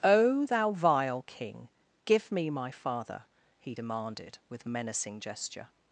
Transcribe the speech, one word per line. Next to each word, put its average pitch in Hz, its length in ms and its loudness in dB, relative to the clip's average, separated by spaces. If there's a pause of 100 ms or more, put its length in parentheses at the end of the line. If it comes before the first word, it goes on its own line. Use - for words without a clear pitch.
"O 233 420 6
thou 220 260 2
vile 135 560 2
King, 117 400 -12 (380)
give 214 260 4
me 170 180 0
my 131 220 -4
father!" 117 520 -6 (360)
he 127 160 -10
demanded, 110 640 -8 (100)
with 120 160 -14
menacing 117 540 -6
gesture. 107 520 -12 (220)